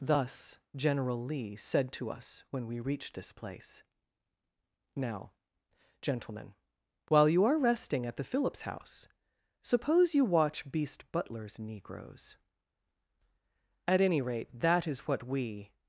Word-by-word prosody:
Thus 135 -2 0 0.2
General 135 -4 +1
Lee 125 -7 -5
said 130 +5 0
to - - -5
us - - -9
when 130 -3 -4
we 120 +1 -6
reached 140 +4 -4
this - - -8
place," - - -11 1.1
Now, 115 -8 -5 0.7
gentlemen, - - -5 0.6
while 150 -1 +9
you 175 +5 +6
are 285 +8 +5
resting 240 - +2
at 120 - -6
the 140 - -4
Phillips 265 - -1
House, - - -8 0.5
suppose 320 +8 +4
you 280 -1 +6
watch 155 - +2
Beast 150 -3 -4
Butler's 115 -11 -5
negroes." 110 -2 -10 1.5
At 185 +1 +5
any 180 -7 +5
rate, 120 -2 -3
that 170 +5 +4
is 140 -4 -3
what 140 -2 -2
we 120 -6 -5
140 Hz, 130 wpm, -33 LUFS, 120-175 Hz, 1.5 s, while